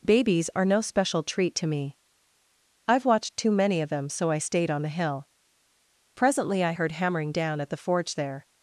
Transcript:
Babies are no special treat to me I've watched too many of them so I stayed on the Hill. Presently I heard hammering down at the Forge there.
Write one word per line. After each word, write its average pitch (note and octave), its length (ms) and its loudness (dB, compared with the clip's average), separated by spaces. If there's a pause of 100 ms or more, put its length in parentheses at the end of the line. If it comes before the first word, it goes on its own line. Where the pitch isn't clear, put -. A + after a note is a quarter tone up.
Babies G#3 520 4
are F#3+ 100 2
no G3 160 4
special F#3 400 -2
treat F3+ 320 -2
to - 140 -2
me C#3+ 320 -4 (880)
I've B3+ 180 2
watched A3+ 320 2
too A3 140 2
many G3 300 2
of D3+ 80 -4
them C#3+ 200 -4
so E3 220 -2
I D3+ 80 0
stayed E3+ 320 0
on D3 100 -2
the D3+ 80 -4
Hill. D3+ 360 -4 (920)
Presently G3 480 2
I E3 100 0
heard E3 220 -2
hammering D#3+ 400 -2
down D#3 260 -2
at C#3+ 100 -6
the D#3 80 -6
Forge F3+ 380 -2
there. C#3 300 -6 (180)